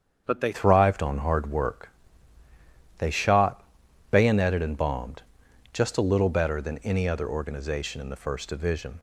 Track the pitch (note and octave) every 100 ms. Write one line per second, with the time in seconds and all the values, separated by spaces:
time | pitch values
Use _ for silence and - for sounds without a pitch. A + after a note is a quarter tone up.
0 | _ _ - B2 A#2 - G2+ F#2+ G2 G2
1 | D2 C#2+ D2+ D#2+ C#2+ D2+ B1+ - - _
2 | _ - _ - - - - - - -
3 | E2 - - G2+ F#2+ - - _ _ _
4 | _ G#2 A#2 G#2+ F#2 F2+ D#2 D2+ D#2 C2
5 | B1 - - _ _ - - - A#2 -
6 | F#2+ G2 F#2+ E2+ D#2+ D2+ D2 D2+ A2 F#2+
7 | F2+ D#2+ B1 D2+ D2 D2 C#2 D2 C#2+ -
8 | C2+ C2+ D2 C#2 - C#2+ E2+ D#2+ C2+ D#2+